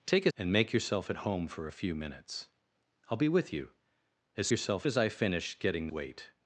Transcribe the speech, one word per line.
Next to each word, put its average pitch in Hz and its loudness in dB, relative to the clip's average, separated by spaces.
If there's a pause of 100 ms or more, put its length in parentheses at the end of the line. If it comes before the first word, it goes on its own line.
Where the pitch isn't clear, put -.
"Take 190 4
a 170 6
and 90 0
make 110 4
yourself 104 0
at 98 -2
home 92 -2
for 78 -6
a 76 -8
few 90 -4
minutes. 76 -10 (600)
I'll 113 -2
be 151 2
with 165 2
you 69 -6 (640)
as 101 0
yourself 107 2
as 123 2
I 110 4
finish 92 0
getting 85 0
weight." 76 -8 (140)